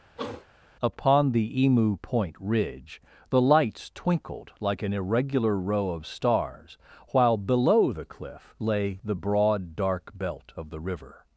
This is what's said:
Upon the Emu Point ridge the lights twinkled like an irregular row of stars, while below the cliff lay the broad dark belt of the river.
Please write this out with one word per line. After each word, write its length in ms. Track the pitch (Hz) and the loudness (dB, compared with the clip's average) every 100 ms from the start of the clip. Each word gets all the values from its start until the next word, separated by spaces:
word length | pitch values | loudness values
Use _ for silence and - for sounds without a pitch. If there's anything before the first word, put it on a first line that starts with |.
| _ - 120 90 _ _ _ _ | _ -12 -12 -12 _ _ _ _
Upon 520 | 120 - 135 143 143 | -6 0 4 4 4
the 280 | 117 110 123 | 2 0 2
Emu 360 | 135 123 110 98 | 4 6 4 0
Point 400 | - 120 90 - | -2 -2 -2 -6
ridge 600 | 98 113 82 65 64 - _ - _ | -2 0 0 -6 -16 -20 _ -20 _
the 100 | 131 | 2
lights 500 | 127 156 123 - - | 6 4 4 -6 -20
twinkled 600 | - - 175 - - - _ | -6 -2 -2 -4 -12 -14 _
like 200 | 101 101 | -4 -2
an 120 | 101 | -2
irregular 640 | 101 92 113 139 131 113 101 | -2 0 0 0 0 0 0
row 320 | 92 104 98 | 0 0 -2
of 180 | 82 80 | -4 -8
stars, 720 | - 120 110 71 69 - - - - - | -4 0 0 -2 -10 -20 -20 -20 -20 -2
while 280 | 131 123 113 | 2 2 2
below 540 | 98 127 131 226 170 | 0 2 4 4 2
the 140 | 82 | -2
cliff 500 | 71 - 69 - - _ | -10 -12 -14 -14 -20 _
lay 380 | 107 104 101 95 | -2 0 -2 -4
the 120 | 101 | -6
broad 600 | 92 101 104 107 104 87 | -4 0 2 2 0 -4
dark 380 | 82 95 92 - | -2 -2 -2 -6
belt 380 | 92 95 76 - - | -8 -6 -8 -12 -14
of 140 | 80 | -10
the 100 | 78 | -8
river. 440 | 87 87 - - _ | -6 -6 -10 -20 _